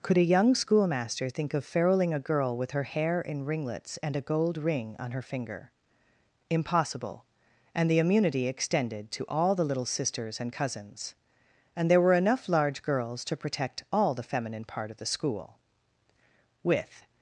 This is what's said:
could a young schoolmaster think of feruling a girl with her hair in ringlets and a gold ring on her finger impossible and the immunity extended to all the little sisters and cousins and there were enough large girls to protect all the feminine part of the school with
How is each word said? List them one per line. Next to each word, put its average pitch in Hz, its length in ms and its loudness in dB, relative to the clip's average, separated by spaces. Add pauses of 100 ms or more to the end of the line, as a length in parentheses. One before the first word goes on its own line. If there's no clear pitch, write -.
could 180 160 2
a 175 60 6
young 185 320 6
schoolmaster 170 720 2
think 151 240 -4
of 147 100 0
feruling 175 480 2
a 151 80 0
girl 135 380 0
with 127 140 -4
her 143 120 -2
hair 160 380 -2
in 139 240 -6
ringlets 143 520 -6
and 147 180 -4
a 143 60 -2
gold 160 360 -2
ring 143 400 -2
on 123 140 -8
her 127 100 -6
finger 113 480 -8 (800)
impossible 156 760 -2 (480)
and 165 160 2
the 160 80 6
immunity 165 500 4
extended 117 640 -2
to - 160 -6
all 170 260 2
the 180 100 2
little 131 200 0
sisters 113 560 -4
and 120 140 -6
cousins - 640 -8 (580)
and 165 160 0
there 180 100 8
were 180 140 6
enough 202 340 2
large 147 360 0
girls 123 400 -2
to 156 120 -4
protect - 460 -6 (100)
all 190 220 2
the 123 80 -6
feminine 113 420 -6
part 110 280 -8
of 107 60 -16
the 110 80 -10
school - 520 -4 (1040)
with - 460 -2 (140)